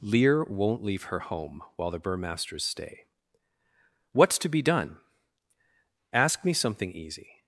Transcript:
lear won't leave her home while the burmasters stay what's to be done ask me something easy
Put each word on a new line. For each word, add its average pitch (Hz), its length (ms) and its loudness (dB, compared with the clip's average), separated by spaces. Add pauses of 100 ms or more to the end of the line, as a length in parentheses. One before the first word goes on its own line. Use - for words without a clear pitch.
lear 127 420 4
won't 104 400 0
leave 98 200 -4
her 90 160 -6
home 78 440 -8 (160)
while 87 140 -4
the 87 80 -6
burmasters 87 640 -6
stay - 420 -10 (1080)
what's 160 260 6
to 175 100 -2
be 151 140 0
done 135 380 0 (1120)
ask 135 320 2
me 180 80 2
something 104 400 -2
easy 80 420 -14 (120)